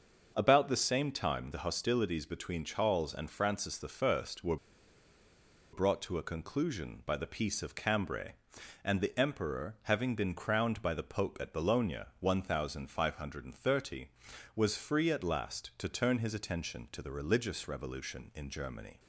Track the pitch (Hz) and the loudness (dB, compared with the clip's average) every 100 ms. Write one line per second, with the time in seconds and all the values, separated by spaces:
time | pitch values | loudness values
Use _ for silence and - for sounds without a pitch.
0 | - - - - 104 139 - 123 - 127 | -20 -20 -4 2 8 8 8 0 2 2
1 | 143 - 90 64 64 69 87 - 113 123 | 2 0 0 0 -2 -4 -2 0 2 4
2 | 101 82 71 85 - 85 76 - 107 92 | 2 0 -2 -8 -4 -4 -4 0 2 4
3 | 78 - 78 - 104 98 80 - - - | 0 -4 -6 0 2 2 -4 -6 -8 0
4 | 135 76 60 - 87 80 - - - - | 2 2 0 -6 -2 -2 -4 -20 -20 -20
5 | - - - - - - - - 98 85 | -20 -20 -20 -20 -20 -20 -18 2 2 2
6 | - 85 - 85 - 139 170 110 65 53 | 0 -4 -2 -6 -4 -2 -2 -2 -6 -8
7 | - 73 80 - 107 - 76 - - 107 | -4 -4 -4 -2 -2 -2 -6 -2 0 0
8 | 85 60 50 - _ - - - - 98 | 0 -4 -6 -14 _ -18 -18 -6 0 2
9 | 98 - 143 - 82 64 85 110 - 107 | 2 2 0 0 -2 -2 -6 -8 0 2
10 | 127 107 95 87 - 107 117 110 87 78 | 2 0 0 0 0 2 2 0 0 -2
11 | - - 98 - 69 80 85 120 107 60 | -2 0 0 -2 -4 0 2 4 2 -2
12 | 52 - 90 95 - 80 73 76 67 - | -8 -2 2 2 2 0 0 -4 -6 0
13 | 78 - 71 71 65 - 127 135 - 65 | 0 0 -8 -8 -12 -2 0 0 -2 -10
14 | - _ - - - - 107 - - 151 | -12 _ -18 -18 -10 2 2 2 0 2
15 | 165 143 87 73 57 - - - 95 - | 2 2 0 0 -2 -10 -12 -6 -6 0
16 | 123 123 110 104 - 85 80 62 58 - | 2 2 0 -2 -2 -4 -4 -8 -10 -10
17 | 69 69 73 117 113 - - 67 65 65 | -6 -4 4 4 4 -6 -6 -6 -4 -6
18 | - 67 57 - 71 78 67 55 50 - | -8 -10 -10 -8 -8 -4 -6 -6 -12 -16